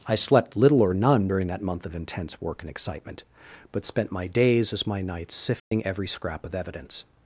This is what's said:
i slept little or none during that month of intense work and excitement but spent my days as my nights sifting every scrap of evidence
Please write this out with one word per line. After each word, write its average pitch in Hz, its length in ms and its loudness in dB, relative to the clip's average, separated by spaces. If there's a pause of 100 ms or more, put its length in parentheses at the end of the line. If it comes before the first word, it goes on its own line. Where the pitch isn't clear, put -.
i 113 80 2
slept - 420 4
little 135 240 6
or 92 140 4
none 107 340 4
during 95 220 -2
that 92 140 -6
month 90 220 -6
of 82 100 -10
intense 82 460 -8
work 85 200 -8
and 78 100 -12
excitement - 540 -8 (480)
but 104 120 -4
spent - 280 0
my 90 160 -4
days 117 440 4
as - 140 -2
my 101 140 -2
nights 87 340 -4
sifting - 480 0
every 95 260 -4
scrap - 360 -4
of 87 100 -8
evidence - 520 -8 (180)